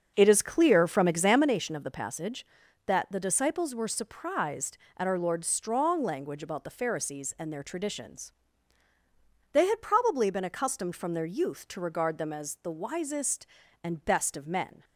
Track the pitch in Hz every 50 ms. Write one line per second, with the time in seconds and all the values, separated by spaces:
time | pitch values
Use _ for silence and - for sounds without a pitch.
0 | _ _ _ - 202 208 208 202 - - - - 339 311 214 170 175 170 - 208
1 | 180 180 156 165 175 196 226 269 311 285 240 170 - - 156 147 127 131 - -
2 | 113 104 - - 160 208 254 - - _ _ _ _ _ _ _ _ - 190 175
3 | - _ 190 190 175 190 170 - 269 311 320 359 349 294 254 226 226 214 - -
4 | 226 _ - - - 330 392 302 175 151 139 135 165 - - _ - _ _ -
5 | 185 185 190 180 175 170 170 170 170 - - - - 220 226 254 294 330 359 339
6 | 262 185 151 135 139 147 143 147 160 156 156 143 _ 156 - - 247 247 208 151
7 | - - 143 139 139 - - - 165 156 156 139 143 - - 180 196 208 - -
8 | 113 - - - - - _ _ _ _ _ _ _ _ _ _ _ _ _ _
9 | _ _ _ _ _ _ _ _ _ _ - 285 349 381 453 440 - - 403 453
10 | 494 466 330 262 220 196 180 196 185 175 - - 269 262 - - 196 180 165 -
11 | - 180 170 165 160 165 185 277 359 220 135 - - _ - 196 175 170 165 175
12 | 160 160 160 160 160 156 151 151 151 147 - _ _ 175 160 156 190 220 302 349
13 | 320 269 294 285 269 - - - - _ - - _ _ _ _ - 170 175 151
14 | _ - 190 160 - - - 156 139 151 175 185 139 - - 82 _ _ _